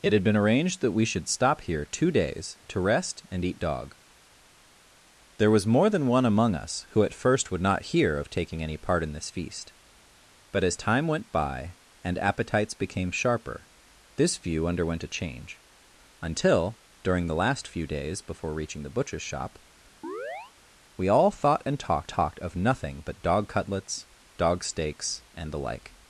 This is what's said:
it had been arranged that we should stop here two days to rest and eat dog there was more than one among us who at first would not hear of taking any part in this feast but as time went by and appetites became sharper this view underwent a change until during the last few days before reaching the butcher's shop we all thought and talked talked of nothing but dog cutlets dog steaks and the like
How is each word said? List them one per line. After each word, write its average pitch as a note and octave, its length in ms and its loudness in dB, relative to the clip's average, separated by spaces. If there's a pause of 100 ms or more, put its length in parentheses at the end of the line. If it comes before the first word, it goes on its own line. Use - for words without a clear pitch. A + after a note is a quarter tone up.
it G3 100 4
had G#2 100 4
been G#2+ 140 4
arranged A#2+ 440 4
that A2+ 120 2
we A2 120 4
should F2 240 -4
stop C3+ 320 2
here D2+ 240 -2
two - 240 0
days G2 480 -2 (120)
to - 100 -4
rest A2+ 500 0
and F2+ 160 -2
eat - 160 -4
dog C#2 360 -4 (1400)
there G#2+ 140 6
was G#2 160 6
more C#3 220 6
than E3+ 180 2
one B2+ 180 4
among A2 300 4
us - 360 -8
who G#2+ 120 4
at - 100 0
first - 380 2
would F2 100 -2
not F#2+ 300 0
hear G#2 260 2
of D2 120 -6
taking E2 340 -4
any D#2 140 -6
part F2 260 0
in D#2 80 -4
this D2 180 -10
feast - 440 -10 (760)
but G2 120 0
as F2 140 2
time B2+ 300 2
went D#3 260 -2
by D2 420 -2 (260)
and F2+ 160 -2
appetites G#2 560 0
became F#2 380 -4
sharper - 560 -2 (480)
this E3+ 220 2
view E2 300 0
underwent E2+ 360 -2
a - 40 -10
change - 540 -10 (600)
until F#2+ 560 2 (260)
during F2+ 240 2
the D#2+ 80 0
last A2+ 320 0
few E2 180 -4
days D2 360 -6
before - 320 -8
reaching D#2 300 -6
the C#2+ 60 -10
butcher's A2+ 320 -4
shop - 380 -8 (1400)
we F#2+ 120 -2
all D#3 220 4
thought - 340 0
and C#3 140 -2
talked - 320 -2
talked - 320 -2
of F2 160 -8
nothing E2+ 480 -2
but - 200 -10
dog G2 240 2
cutlets - 580 -4 (320)
dog F2 240 2
steaks - 640 -6 (100)
and D#2+ 180 -8
the D2+ 80 -4
like - 360 -8 (140)